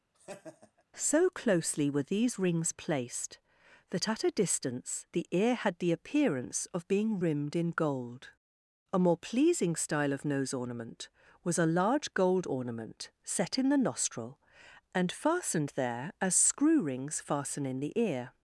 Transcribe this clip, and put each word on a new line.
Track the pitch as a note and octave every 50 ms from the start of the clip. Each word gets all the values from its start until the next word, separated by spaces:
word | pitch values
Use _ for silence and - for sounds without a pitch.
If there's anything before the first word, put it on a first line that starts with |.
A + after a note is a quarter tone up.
| _ _ _ _ _ - G3 - _ D#3+ D#3 _ - _ _ _ _ _ _
So | - - - - D#4 F4+ F4+
closely | _ - - A#3+ F#3+ E3+ D#3+ - - - D3 C#3+
were | C#3 C#3+ C#3
these | - F#3+ G#3 A#3 B3 - -
rings | F#3 F3+ E3+ E3 E3 -
placed | - - - - D#3+ C3+ A#2+ A#2+ - - - - - - _ _ _ _ _ - - - _ _
that, | - F3 -
at | G#3+ A3 - -
a | F4+
distance, | - - G3 - - - - C#3 A#2+ B2+ - - - - - _
the | - F3 D#3+ _
ear | - F3 G#3 A#3+ B3+
had | - - G#3 F3 _
the | F#3 F3
appearance | E3 - _ - - D4 D4 A#3 D3 B2+ A#2+ - - - - - -
of | F3+ -
being | _ G3 G3+ G#3+ A3 A3
rimmed | F3+ F#3 E3 D3+ D3 D3 D3 D3
in | E3+ E3+ E3+
gold. | D#3+ - E3 D3+ C#3 C3 B2 A#2+ A#2+ B2 - - _ _ _ _ _ _ _ _ _ _ _ _ -
A | F#3
more | F3+ F3 E3
pleasing | - - - - A#3+ D4 E4+ F4 - G#3 E3+ D#3+
style | - - - E3+ D3 D3 C#3+
of | C#3 C3+ -
nose | D3+ C#3+ C#3 C3+ C3 -
ornament | B2+ B2 A#2+ A#2+ A#2 A2+ A#2 - _ - - _ _ _ - - _ _
was | F3 D#3+
a | - E3+ D#3+ D#3+
large | F3+ F#3 G#3+ C4+ D4+ - - _
gold | - F#3 F#3 F#3 F#3 E3+
ornament | - C#3 B2+ B2 B2 A#2 A2+ A2+ A2 - _ - - _ _ _
set | - - - F3+ - -
in | - B3+ C4+
the | C#4+
nostril | C#4 A#3 D#3 B2 - - - - A#2 A2+ A#2+ C#3 _ _ _ _ - - - - - _ _ -
and | F#3 F3+ F3+ -
fastened | - - D4 E4+ F4+ F4 - - E3 D3 C#3 -
there | - C3 B2 A#2 A#2+ C3 E3+ - _
as | G3 F#3 -
screw | - - - - - C#4 D#4 E4 D4
rings | F#3+ C#3+ B2+ B2+ C3+ D3 - -
fasten | - - D#3+ C#3+ C#3 - - D3 C#3
in | C3+ B2+ C3
the | C#3+ D3+ -
ear. | A3 A#3 G#3 C#3+ B2+ A#2+ B2+ _ _ _